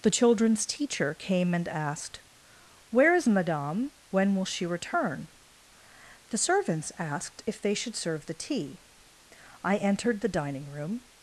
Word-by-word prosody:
The 215 - +6
children's 225 -1 +5
teacher 290 - -1
came 180 +1 0
and 175 -1 -1
asked: 155 -1 -5 0.7
'Where 270 +8 +7
is 350 -7 +3
Madame? 185 - +1 0.2
When 195 0 +3
will 190 0 0
she 190 0 -2
return?' 175 - -2 1.0
"The 225 - -3
servants 345 - +2
asked 155 -5 -6
if 220 - -5
they 205 -1 +1
should 215 +2 -3
serve 160 -8 -3
the 165 - -7
tea. 225 - -5 0.8
I 200 - +3
entered 200 +2 +1
the 230 - +1
dining 145 -5 -4
room. 150 - -7
195 Hz, 145 wpm, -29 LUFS, 165-230 Hz, 1.0 s, Where